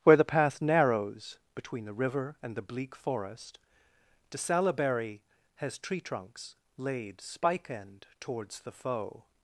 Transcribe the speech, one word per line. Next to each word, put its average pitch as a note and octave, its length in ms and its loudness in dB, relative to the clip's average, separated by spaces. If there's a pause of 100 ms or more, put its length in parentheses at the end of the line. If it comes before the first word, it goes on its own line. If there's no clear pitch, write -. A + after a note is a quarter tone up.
Where D#3 140 12
the D3+ 80 6
path D3+ 380 2
narrows A#2 720 2 (160)
between A#2+ 320 -10
the G#2 80 -10
river C3 480 -4
and A#2 140 -10
the G#2+ 80 -8
bleak B2+ 320 -10
forest, G#2 640 -8 (720)
De C#3+ 80 -12
Salaberry C#3 840 0 (320)
has C#3 220 -8
tree F#3 220 -6
trunks A2 560 -12 (220)
laid B2 420 -8
spike - 500 -2
end G2 360 -12 (120)
towards A2+ 440 -8
the A#2+ 100 -12
foe. A2+ 540 -6 (180)